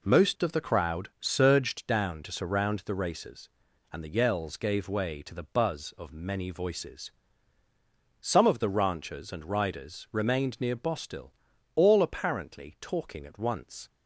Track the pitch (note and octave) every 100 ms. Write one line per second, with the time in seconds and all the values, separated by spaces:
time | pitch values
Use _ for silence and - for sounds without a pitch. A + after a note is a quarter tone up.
0 | G2 C#3 G3 - E3 D#3+ - A2 E2+ E2+
1 | G#2 _ - - C3+ C#3 C3 - - A2
2 | F#2+ D#2+ D2+ - F2+ G2 G#2 G#2 - F#2+
3 | F2+ D#2+ B1 - - _ _ _ _ E2
4 | D#2 G2 A#2+ F#2 D#2+ - G#2+ G2+ G2 G2+
5 | F2+ D2+ - E2 D#2 A#2+ A2 D2+ - -
6 | D#2+ D#2 F2+ G2 F2+ F2 F2+ E2+ C2+ B1+
7 | - _ _ _ _ _ _ _ _ _
8 | _ _ - F3 A3+ B2 G#2 G2 F#2+ E2+
9 | - D2 C#2+ F2 D#2 G#2 G2+ D#2 C2+ -
10 | - A2 A2 C3 C3+ - B2 B2 E3 D#3
11 | - C#2+ C2 _ _ _ _ - F#3+ G#3+
12 | F3 - F#3 A#2+ D2 - C#2 - - F3+
13 | - D#2+ C#2+ D2 A#2 G2 A#1+ - - _